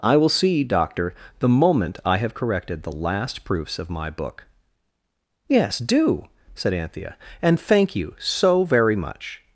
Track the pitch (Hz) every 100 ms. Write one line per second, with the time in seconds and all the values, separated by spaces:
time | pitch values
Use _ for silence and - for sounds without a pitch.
0 | 110 147 156 - 190 165 127 92 80 -
1 | 85 - - - 123 123 175 151 85 -
2 | 92 95 113 - 120 92 - 82 80 78
3 | 85 98 127 - - 90 76 - 85 82
4 | 78 76 69 - - _ _ _ _ _
5 | _ _ _ _ _ 262 110 - 120 269
6 | 311 82 - _ - - 107 90 82 -
7 | 85 - - - 170 170 - 208 196 101
8 | 80 - - - 190 180 180 123 113 107
9 | 78 - - - _